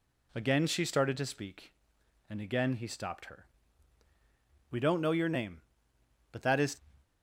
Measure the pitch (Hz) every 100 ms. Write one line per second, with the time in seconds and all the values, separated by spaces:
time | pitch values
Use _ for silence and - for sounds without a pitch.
0 | _ _ _ 120 110 139 160 - 170 143
1 | 135 131 135 - 98 90 - _ _ _
2 | _ _ _ 107 101 123 127 123 113 -
3 | 95 85 - 64 - _ _ _ _ _
4 | _ _ _ _ _ _ _ 120 143 175
5 | 156 165 165 151 104 82 _ _ _ _
6 | _ _ _ 117 127 135 143 - - -
7 | _ _